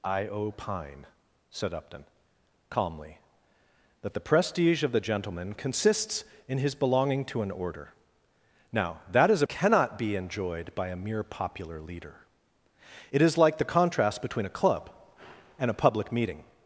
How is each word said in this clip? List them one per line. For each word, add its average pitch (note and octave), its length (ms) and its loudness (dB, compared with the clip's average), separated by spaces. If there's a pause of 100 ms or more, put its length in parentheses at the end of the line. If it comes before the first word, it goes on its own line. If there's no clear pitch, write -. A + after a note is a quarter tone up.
"I F#2+ 240 -2
opine," F#2 760 -6 (460)
said F2+ 240 -4
Upton, D2 300 -12 (680)
calmly, D#2+ 480 -4 (800)
"that - 140 -8
the - 40 -4
'prestige' E3 640 2
of C3 100 -2
the A2+ 80 2
gentleman G2 520 -4
consists - 720 0 (240)
in C3 100 -4
his C3+ 160 -2
belonging C3 520 2
to A#2 180 -4
an G2 80 -4
'order.' E2 420 -8 (800)
Now, F2 360 -2
that B2 220 6
is F3+ 180 4
cannot F3+ 500 2
be G#2 160 -2
enjoyed F2+ 600 -6
by F#2 140 -4
a F2+ 80 -8
mere G#2+ 260 -4
popular E2 560 -8
leader. D#2+ 480 -14 (840)
It C#3 100 4
is D#3+ 160 6
like D#3 220 6
the D3+ 60 2
contrast F3 560 2
between A2+ 260 -4
a - 100 -10
club G#2+ 320 2 (680)
and B2 140 2
a G#2+ 80 -6
public A2 320 4
meeting." A2 320 -2 (240)